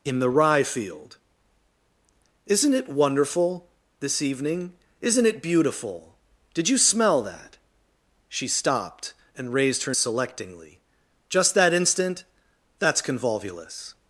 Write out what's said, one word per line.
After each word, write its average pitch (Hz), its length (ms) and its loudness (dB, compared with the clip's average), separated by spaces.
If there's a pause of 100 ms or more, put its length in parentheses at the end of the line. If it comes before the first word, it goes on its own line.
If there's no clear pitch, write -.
In 127 160 -4
the 127 100 2
rye 147 340 4
field. 87 540 -8 (1300)
Isn't 269 260 4
it 262 160 -2
wonderful 147 800 2 (300)
this 139 220 -4
evening 151 520 -4 (280)
isn't 240 240 2
it 220 160 0
beautiful? 131 760 -2 (380)
Did 165 160 -2
you 262 80 2
smell 208 460 4
that?" 87 340 -16 (680)
She - 200 -8
stopped - 680 -4 (220)
and 123 180 -8
raised 135 300 0
her 131 120 -4
selectingly. 98 840 -6 (480)
"Just 180 260 2
that 180 180 6
instant? 180 520 -2 (540)
That's 160 220 2
convolvulus." 101 960 -6 (140)